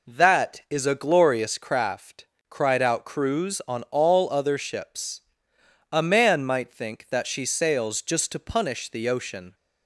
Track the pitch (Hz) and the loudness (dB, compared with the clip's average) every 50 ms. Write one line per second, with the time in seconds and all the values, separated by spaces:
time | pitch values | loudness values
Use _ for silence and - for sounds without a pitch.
0 | _ - 120 127 170 185 185 151 117 - - - _ _ 147 143 127 139 139 - | _ -20 2 4 6 6 6 4 0 -2 -6 -20 _ _ -4 -2 0 -2 -2 -2
1 | - 143 170 180 175 151 123 113 110 107 - - - - 147 127 113 101 95 101 | 0 4 6 6 6 6 4 2 -2 -4 -6 -10 -6 -2 -2 0 0 -2 -4 -8
2 | - - _ - _ _ _ _ _ _ - - 147 135 131 127 127 120 117 - | -14 -20 _ -20 _ _ _ _ _ _ -6 -2 0 2 2 4 2 2 2 0
3 | _ - - 147 139 135 139 151 180 196 196 - - - 123 120 - _ - 143 | _ -8 -4 -2 -2 0 0 -2 -4 -4 -6 -8 -6 -6 -8 -8 -8 _ -2 2
4 | 156 170 180 185 185 - 135 143 139 147 143 139 - - - 101 82 _ _ - | 2 4 4 4 2 2 -2 0 0 0 -2 -2 -4 -8 -8 -8 -8 _ _ -12
5 | - - - - _ _ _ _ _ _ _ _ _ _ _ _ _ _ - 160 | -10 -10 -12 -14 _ _ _ _ _ _ _ _ _ _ _ _ _ _ -2 0
6 | 160 170 190 226 240 220 180 147 135 131 131 127 120 _ _ - 120 110 107 _ | 2 4 4 4 6 4 4 2 0 -2 -2 -2 -4 _ _ -10 -10 -10 -10 _
7 | - _ - 123 - - - 139 131 - - - 165 160 147 127 113 110 110 - | -10 _ -4 -4 -4 -4 -8 -6 -6 -6 -2 0 0 2 2 0 0 -2 -4 -6
8 | - - 165 160 - - - 147 _ - - 233 214 147 117 - - - - 117 | -4 -4 -4 -2 -4 -4 -8 -10 _ -2 -2 -2 -2 -2 -6 -8 -10 -10 -8 -4
9 | 113 120 127 123 - - - 98 90 90 90 _ _ _ _ _ _ | -2 -2 -2 -2 -4 -8 -12 -12 -14 -16 _ _ _ _ _ _ _